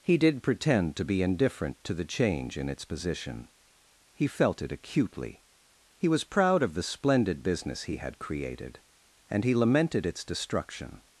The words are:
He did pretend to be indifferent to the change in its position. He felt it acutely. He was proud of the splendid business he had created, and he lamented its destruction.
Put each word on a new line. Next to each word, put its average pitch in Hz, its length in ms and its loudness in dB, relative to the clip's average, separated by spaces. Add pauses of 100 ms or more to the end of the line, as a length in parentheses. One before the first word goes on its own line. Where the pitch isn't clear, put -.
He 175 160 4
did 151 240 4
pretend 110 540 2
to 92 100 -2
be 95 160 2
indifferent 90 640 0
to - 100 -6
the 85 120 -4
change 80 520 0
in 69 120 -4
its 67 160 -8
position. 73 640 -6 (640)
He 147 140 -2
felt 120 340 0
it 69 100 -6
acutely. 71 720 -4 (520)
He - 120 -2
was 160 160 2
proud 185 400 2
of 90 100 -2
the 87 100 -2
splendid 107 600 2
business 78 400 -2
he 73 140 -6
had 65 200 -10
created, 65 600 -8 (500)
and 104 140 0
he 127 100 2
lamented 120 520 4
its 85 200 -4
destruction. - 760 -6 (180)